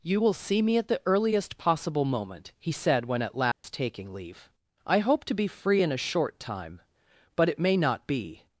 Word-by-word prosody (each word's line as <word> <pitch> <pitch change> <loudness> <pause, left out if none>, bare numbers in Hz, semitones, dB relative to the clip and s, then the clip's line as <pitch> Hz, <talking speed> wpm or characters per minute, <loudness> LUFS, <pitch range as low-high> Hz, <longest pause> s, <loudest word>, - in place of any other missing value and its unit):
"You 190 +5 +1
will 220 -2 +4
see 200 +3 0
me 225 +1 +3
at 230 -2 0
the 235 - +1
earliest 205 +1 +1
possible 165 -3 +1
moment," 105 -9 -5
he 165 - -5
said 125 -5 +1
when 120 0 -1
at 115 0 -5
last 125 -2 -1
taking 100 -7 -6
leave. 95 -3 -14 0.3
"I 185 - +3
hope 265 +9 +2
to - - -2
be 210 +1 0
free 200 0 +2
in 165 - +1
a 130 -2 -2
short 165 -3 -1
time; 90 -6 -10 0.5
but 165 0 +4
it 165 - -4
may 185 +2 +3
not 140 -9 0
be. 120 - -5
160 Hz, 210 wpm, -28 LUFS, 120-200 Hz, 0.5 s, will